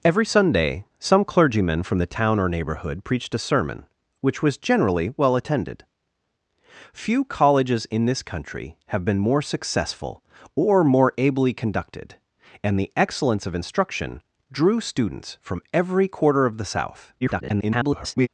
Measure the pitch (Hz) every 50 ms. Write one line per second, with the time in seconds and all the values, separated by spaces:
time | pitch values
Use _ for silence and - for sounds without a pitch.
0 | _ 170 160 208 226 - - 208 202 175 113 85 80 71 67 92 - _ _ _
1 | - - 190 190 101 - - 180 165 139 113 110 95 85 80 80 87 - 104 90
2 | 87 - - - 110 110 110 104 92 90 87 85 80 73 78 73 - 80 71 92
3 | - - 127 120 - - - 113 - - 151 127 85 69 57 - - _ _ _
4 | _ _ _ _ - 135 - - - 151 131 - - - 247 226 143 101 90 87
5 | 82 104 - - 143 131 127 127 - - 151 127 87 67 58 - - _ _ _
6 | _ _ _ _ _ _ _ _ _ _ _ _ _ _ - - - - _ -
7 | - - 226 269 269 _ - - 147 143 143 135 131 127 123 113 - - 110 110
8 | 117 120 131 - - - - 80 73 - - - 60 73 - _ _ - - 101
9 | 90 98 101 98 98 113 131 147 143 - - 147 - - - 95 78 - - -
10 | - 64 - - _ _ _ - - - _ - 175 214 202 190 170 143 131 131
11 | 131 127 - - 131 143 135 131 131 131 117 - - 110 90 90 85 _ - -
12 | - - - _ _ _ _ _ _ - - - - 104 101 95 98 - _ -
13 | 185 - - - 156 127 110 101 - 98 82 87 82 - - - - - - -
14 | 82 64 62 62 _ _ _ _ _ _ 131 135 151 190 226 233 - - - 143
15 | 117 92 67 50 - - - _ _ - 92 85 _ _ - 165 185 180 185 190
16 | 196 190 - - 156 151 135 139 131 120 110 110 101 - - 87 65 - - -
17 | - _ _ _ 131 127 - 90 - - 104 101 104 107 113 120 127 143 143 -
18 | - - - - 127 123